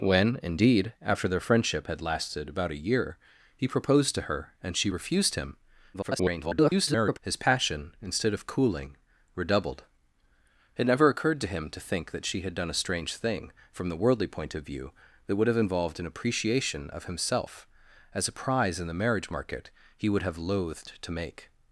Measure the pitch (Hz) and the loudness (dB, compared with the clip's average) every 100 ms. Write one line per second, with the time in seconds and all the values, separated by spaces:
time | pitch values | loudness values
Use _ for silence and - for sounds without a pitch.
0 | 98 92 107 127 87 80 127 113 107 - | 6 6 6 0 -4 4 6 6 2 -6
1 | 107 101 95 90 - 117 - - - 76 | -2 0 0 -2 4 4 4 -4 -4 -6
2 | 80 80 - - 76 76 87 73 85 127 | -4 -4 -4 -8 -6 -4 -4 -4 -2 -2
3 | - - _ _ _ _ 131 131 - 143 | -2 -8 _ _ _ _ -2 -2 4 4
4 | 139 - - 73 - _ 87 92 101 87 | 4 -2 -4 -6 -6 _ -6 -2 -2 -2
5 | - 180 190 - 69 - _ - - 92 | -2 0 0 -2 -8 -12 _ -20 -16 -8
6 | - - 90 82 80 85 156 190 - 113 | -4 0 0 0 -2 4 4 4 2 2
7 | 104 - 98 - - 127 - 76 73 - | 2 0 -4 0 2 2 0 -4 -8 -12
8 | 98 - 110 101 - - 131 80 69 - | -6 0 0 -2 -4 2 2 2 -6 -14
9 | _ _ _ - 87 101 76 65 - _ | _ _ _ -8 2 2 2 -8 -16 _
10 | _ _ _ _ _ _ _ - 123 131 | _ _ _ _ _ _ _ 0 2 6
11 | 151 123 156 151 101 87 78 - - 92 | 6 6 0 0 -2 -4 -6 -10 -4 -4
12 | 78 80 - 98 92 87 85 - - 87 | -4 -6 -4 -4 -4 -4 -2 -2 -2 -4
13 | 82 - 117 98 - - - - 90 82 | -4 -4 -4 -4 -8 -20 -18 -6 -4 2
14 | 113 123 87 - 76 82 71 67 67 _ | 2 2 0 -4 -6 -6 -8 -10 -10 _
15 | - _ - 101 113 113 104 90 87 82 | -20 _ -4 2 4 4 2 2 -2 -4
16 | 85 - 117 117 110 127 - 73 71 82 | -8 -4 -4 -2 0 0 0 -6 -8 -10
17 | - 85 - 117 - - - - - - | -8 -6 -2 -2 -2 -12 -20 -20 -20 -20
18 | - 98 - - - 131 104 90 85 85 | -8 -4 -4 -4 0 2 2 0 -4 0
19 | 113 104 - 76 - 65 - _ - _ | 2 0 -2 -6 -6 -10 -10 _ -20 _
20 | 107 101 92 85 82 101 85 76 - - | 2 2 0 -2 -2 0 -2 -6 -14 -14
21 | - 82 82 - - _ _ | -6 -6 -6 -10 -20 _ _